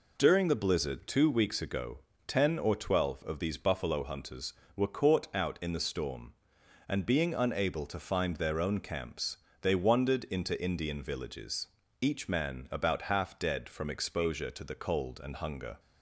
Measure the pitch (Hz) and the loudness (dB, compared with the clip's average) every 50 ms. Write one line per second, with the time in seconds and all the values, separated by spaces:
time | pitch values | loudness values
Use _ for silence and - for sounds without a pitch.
0 | _ _ _ - 135 151 180 196 190 170 143 107 101 95 92 82 73 71 67 65 | _ _ _ 6 6 8 8 8 6 4 2 2 4 4 4 4 4 -2 -4 -6
1 | - - - 135 151 156 127 117 107 101 - - 80 71 - 67 62 60 60 - | -8 -2 4 4 4 6 6 4 2 2 0 -6 -6 -4 -4 -4 -4 -6 -8 -12
2 | - _ _ _ _ - - 127 143 151 165 156 76 110 101 - - - 98 85 | -16 _ _ _ _ -2 2 2 4 4 2 2 2 2 0 0 0 2 2 4
3 | 73 69 67 - - - 80 73 90 80 73 - _ 98 92 - - 82 78 73 | 4 2 -2 -6 -6 -8 -4 -2 -2 -4 -4 0 _ 0 2 2 0 0 0 0
4 | 67 69 71 69 69 - 65 65 69 - - - - _ - - 101 101 - - | -2 -4 -8 -8 -8 -12 -12 -10 -12 -12 -14 -16 -20 _ -2 -2 -2 -2 0 2
5 | 139 147 156 143 - - - 101 87 76 - - 87 85 85 - - - - 87 | 4 4 4 4 2 -4 -4 -2 -2 -2 -4 -4 -4 -4 -4 -2 -4 -4 -4 -4
6 | 76 69 65 60 58 58 - _ _ _ _ _ _ - - - - - 98 98 | -4 -4 -6 -8 -12 -16 -20 _ _ _ _ _ _ -20 -20 -20 -6 -2 -2 -2
7 | 87 117 123 147 165 175 143 - 123 123 80 95 101 92 - 78 73 - - 85 | 2 2 2 4 2 2 0 0 0 0 2 0 0 0 0 -2 -6 -4 -8 -10
8 | - - 98 90 92 90 85 78 82 78 78 80 85 98 104 98 - - 82 69 | -4 -2 0 0 2 0 0 0 0 0 2 2 2 0 0 -2 -2 -6 -8 -8
9 | 62 58 - - - - - _ _ _ _ _ - 95 95 90 90 107 117 123 | -8 -10 -8 -8 -6 -6 -8 _ _ _ _ _ 2 2 2 4 6 6 6 6
10 | 127 127 131 127 - - 95 92 87 - 90 - 87 92 90 78 80 76 73 73 | 4 2 2 0 0 -2 -2 -2 0 0 -2 -2 0 -2 0 0 -2 -2 -4 -4
11 | 67 71 71 64 62 57 - - 55 52 - - - _ _ _ _ _ _ _ | -4 -4 -4 -4 -6 -8 -10 -12 -10 -8 -8 -8 -8 _ _ _ _ _ _ _
12 | 123 143 143 - - - 92 82 76 69 65 62 65 - - 73 80 82 78 - | -2 -2 0 -2 -4 -2 -2 0 0 -2 -6 -8 -8 -8 -4 0 2 2 0 0
13 | - - 101 98 92 - - _ 90 82 71 65 60 - - - 76 73 69 - | -2 -2 0 0 0 -2 -6 _ -2 -2 -2 -2 -6 -12 -10 -6 -6 -6 -4 -6
14 | - - _ 85 85 82 78 - 73 64 - - 78 69 69 - - - 85 76 | -8 -4 _ 0 0 0 0 -2 -6 -8 -8 -10 -10 -10 -10 -6 -2 -2 0 0
15 | 65 64 62 - - 71 67 - 82 76 71 65 60 60 52 - _ _ _ _ | -2 -4 -8 -10 -10 -10 -8 -6 -6 -6 -6 -6 -8 -10 -10 -12 _ _ _ _